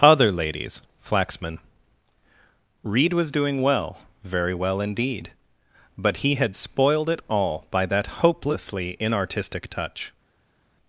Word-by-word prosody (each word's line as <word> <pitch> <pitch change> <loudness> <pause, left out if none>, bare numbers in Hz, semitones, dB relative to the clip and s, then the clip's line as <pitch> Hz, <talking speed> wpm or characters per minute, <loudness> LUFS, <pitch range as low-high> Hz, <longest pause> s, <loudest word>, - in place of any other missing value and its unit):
Other 145 -7 +10
ladies" 80 -4 -4 0.2
Flaxman 80 -1 -1 1.2
Reed 135 - +3
was 170 -3 +1
doing 145 -2 0
well, 135 0 +1 0.2
very 90 -1 -1
well 95 +2 -1
indeed, 110 +3 -3 0.7
but - - +1
he 140 +1 +2
had 120 -8 0
spoiled 150 +9 +3
it 165 - -1
all 95 -7 0
by 95 0 +1
that 100 +2 -2
hopelessly 135 - 0
inartistic 110 -4 -2
touch. - - -7
110 Hz, 115 wpm, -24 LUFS, 95-145 Hz, 1.2 s, Other